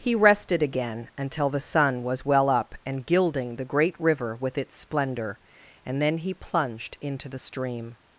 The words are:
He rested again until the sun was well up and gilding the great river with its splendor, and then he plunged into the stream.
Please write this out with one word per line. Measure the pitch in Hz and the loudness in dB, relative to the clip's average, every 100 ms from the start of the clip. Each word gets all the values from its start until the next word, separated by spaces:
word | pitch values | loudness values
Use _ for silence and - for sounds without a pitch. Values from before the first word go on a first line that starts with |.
He | 247 | 0
rested | 233 208 208 - 170 | 6 6 6 2 2
again | 147 135 120 113 117 | 2 0 -4 -6 -10
until | - 139 156 143 | -6 -6 0 0
the | 139 | 0
sun | - 165 143 123 | 2 4 4 2
was | 120 127 | -2 -4
well | 139 139 139 | 2 4 4
up | 123 - - - | 2 0 -10 -8
and | 135 | -8
gilding | 120 180 180 139 123 120 | 0 2 2 0 -6 -8
the | 131 | -2
great | 147 165 - | 2 2 2
river | 160 151 117 | 0 2 -2
with | 117 131 139 | -4 -4 -4
its | 131 | -4
splendor, | - - 151 135 123 110 95 _ - - - | -6 -2 -2 -2 -4 -6 -8 _ -20 -20 -16
and | - 135 | -6 -2
then | 151 160 | 0 0
he | 175 | -4
plunged | 180 - 175 135 113 - - | -8 -4 -2 -2 -6 -12 -10
into | 143 135 139 | -8 -8 -8
the | 131 | -6
stream. | - - 127 120 117 117 _ | -4 -4 -6 -6 -10 -16 _